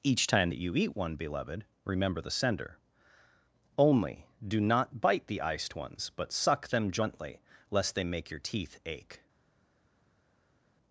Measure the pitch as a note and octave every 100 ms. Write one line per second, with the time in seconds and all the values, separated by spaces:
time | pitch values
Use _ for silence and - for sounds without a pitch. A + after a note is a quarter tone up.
0 | C#3+ B2 - G#2+ F2 D#2+ F2 A2+ G#3+ G#2
1 | E2+ D#2+ D#2 D2 C2 F2 - _ - F#2
2 | F#2+ E2 - - B2+ E2+ - - _ _
3 | _ _ _ _ _ _ _ - D3 C3
4 | D2+ G#1+ - _ G#2+ A2 G#2 A#2+ B2+ A#2+
5 | F#3+ G3 - G#2 D#2 D#2+ - E2 C2+ -
6 | - - D#2 - - C#3+ - A#2 G#2 F#2
7 | G#2+ - D2 - _ - _ G2+ F#2+ -
8 | F2+ E2+ - D#2 - - D#2+ - E2 C#2+
9 | - - _ _ _ _ _ _ _ _
10 | _ _ _ _ _ _ _ _ _